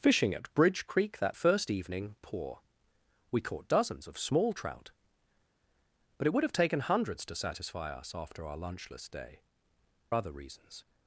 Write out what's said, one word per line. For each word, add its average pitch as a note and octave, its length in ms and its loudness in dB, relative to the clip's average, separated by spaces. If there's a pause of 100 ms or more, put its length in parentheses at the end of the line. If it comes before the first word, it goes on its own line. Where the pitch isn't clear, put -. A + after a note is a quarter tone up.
Fishing B2+ 320 6
at - 220 -8
Bridge F3 320 6
Creek, G#3 320 0
that - 180 0
first F#3+ 340 4
evening, G2 460 -4
poor. D2 460 -8 (680)
We A#2+ 100 2
caught E2+ 280 -8
dozens G3 380 0
of - 120 -14
small F#3 340 2
trout. - 380 -8 (1300)
But C3+ 100 0
it D#3+ 60 4
would C#4 100 2
have D4 80 0
taken E3 280 2
hundreds E3 480 -2
to E2+ 80 -10
satisfy E2 580 -6
us C2 220 -10
after E2 280 -8
our D2+ 140 -8
lunchless F2 500 -10
day, B1+ 340 -12 (720)
other G#2+ 200 -2
reasons. - 540 -14 (200)